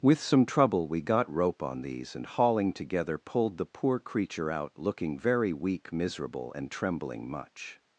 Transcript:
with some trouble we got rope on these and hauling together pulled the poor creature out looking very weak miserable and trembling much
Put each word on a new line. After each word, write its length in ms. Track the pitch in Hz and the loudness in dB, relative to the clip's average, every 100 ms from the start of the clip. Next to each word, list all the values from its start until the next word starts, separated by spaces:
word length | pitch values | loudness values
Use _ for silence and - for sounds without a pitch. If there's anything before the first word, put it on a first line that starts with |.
with 160 | 131 151 | 6 4
some 280 | - 139 117 | 6 6 6
trouble 400 | - 131 95 80 | 6 4 4 0
we 140 | 82 | -2
got 300 | 73 113 120 | 2 2 2
rope 300 | 73 90 - | 2 0 0
on 220 | 71 65 | -6 -6
these 320 | 67 64 64 | -6 -8 -10
and 100 | 127 | -10
hauling 480 | 123 - 120 110 98 | -8 2 4 4 0
together 460 | - 82 90 82 78 | -2 -4 -2 -2 -4
pulled 380 | - 123 113 85 | -2 0 0 -2
the 100 | 85 | -8
poor 320 | - 135 127 | -2 0 0
creature 500 | - 113 98 - 78 | -2 -2 -2 -2 -2
out 220 | 78 73 | -2 -6
looking 440 | - 87 - 82 69 | -4 -4 -2 -4 -2
very 340 | 117 123 107 | 0 2 0
weak 400 | 73 90 92 - | 0 -2 -4 -4
miserable 580 | 82 87 - 67 65 60 | -2 -2 -4 -8 -6 -8
and 180 | 69 67 | -8 -8
trembling 580 | - 98 80 69 58 60 | -4 -2 -2 -6 -8 -8
much 520 | 71 - - - - _ | -10 -10 -16 -16 -18 _